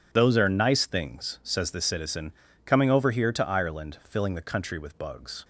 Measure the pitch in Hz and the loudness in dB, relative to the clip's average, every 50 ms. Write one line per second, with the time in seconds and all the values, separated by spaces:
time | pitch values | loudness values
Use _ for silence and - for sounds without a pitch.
0 | _ _ _ 113 117 127 117 117 101 95 95 98 110 127 139 - - - - 90 | _ _ _ 4 6 6 6 4 4 4 4 2 2 2 2 0 0 -2 -4 -4
1 | 80 65 58 - - - - - _ - - - 87 - - 90 - - 95 82 | -4 -6 -12 -12 -12 -14 -14 -14 _ -6 -4 -4 -4 -4 -6 -4 -4 -4 -4 -4
2 | 78 76 - 85 78 78 - _ _ _ _ _ _ - 135 135 139 131 131 139 | -6 -6 -8 -8 -8 -10 -14 _ _ _ _ _ _ 2 4 4 6 6 4 4
3 | 131 135 113 123 113 117 117 - - 78 95 95 90 82 78 78 78 76 73 - | 4 2 0 2 0 0 0 0 -2 0 0 0 0 -2 -4 -8 -10 -10 -12 -14
4 | _ - - 107 101 98 92 85 82 - - 104 90 - 90 80 76 73 - _ | _ -6 -4 -2 -2 -2 -2 -6 -6 -6 -6 -6 -4 -4 -8 -8 -10 -12 -12 _
5 | 76 76 67 - 64 - - - - | -10 -10 -10 -12 -14 -16 -16 -16 -16